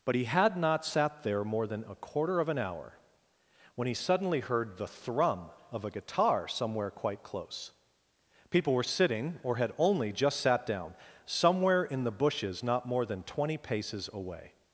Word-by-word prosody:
But 125 - +1
he 125 - +2
had 185 - +4
not 160 -2 +2
sat 150 -1 +1
there 100 -1 0
more 110 +1 -1
than 110 +1 -6
a 100 - -12
quarter 160 - -1
of 165 -1 +1
an 155 - 0
hour, 95 -9 -5 0.8
when 120 0 -2
he 125 - 0
suddenly 185 +2 +1
heard 115 -6 -2
the - - -5
thrum - - -1 0.2
of - - -6
a - - -5
guitar - - +1
somewhere 110 -3 -2
quite - - -5
close. - - -8 0.8
People 175 -6 +3
were 125 -1 +3
sitting, 145 +2 +1
or 125 -1 0
had 120 -1 0
only 170 - +3
just 140 +6 +2
sat 125 -3 +3
down, 100 -8 -4 0.3
somewhere 180 +1 +4
in 130 -2 -3
the 115 - 0
bushes 125 -5 0
not 125 +1 0
more 125 -1 +1
than 100 -5 -6
twenty 150 - -2
paces 105 -6 -4
away. 90 -4 -10
125 Hz, 180 wpm, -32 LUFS, 110-155 Hz, 0.8 s, had